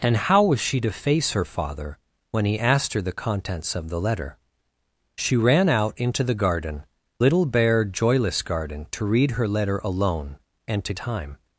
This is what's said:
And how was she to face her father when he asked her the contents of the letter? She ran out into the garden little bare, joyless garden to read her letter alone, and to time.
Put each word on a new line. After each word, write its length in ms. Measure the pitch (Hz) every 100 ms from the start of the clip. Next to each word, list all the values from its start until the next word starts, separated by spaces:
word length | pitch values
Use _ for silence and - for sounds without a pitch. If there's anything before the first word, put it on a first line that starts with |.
And 140 | 120 113
how 240 | - 196
was 180 | 208 131
she 220 | - 127
to 100 | 110
face 420 | - - 156 -
her 120 | 104
father 540 | 90 - 73 73 73 76 _ _ _
when 140 | 110
he 140 | 104 107
asked 360 | 117 139 -
her 80 | 110
the 100 | 92
contents 640 | - - 101 - 87 - 90
of 140 | 80
the 100 | 85
letter? 380 | 101 101 71 - _ _ _ _ _ _ _ -
She 200 | - 123
ran 320 | 113 156 196
out 260 | 117 107 -
into 260 | 123 117
the 100 | 123
garden 500 | 107 98 85 78 76 - _ _ _
little 280 | 127 175 160
bare, 380 | 117 113 113
joyless 600 | 104 95 117 131 104 -
garden 420 | - 82 76 76 78
to 120 | -
read 280 | 104 117 139
her 160 | 117 110
letter 320 | 104 101 98
alone, 580 | 101 92 98 82 73 69 _ _ -
and 160 | 104
to 100 | -
time. 420 | 95 - 110 71 69 _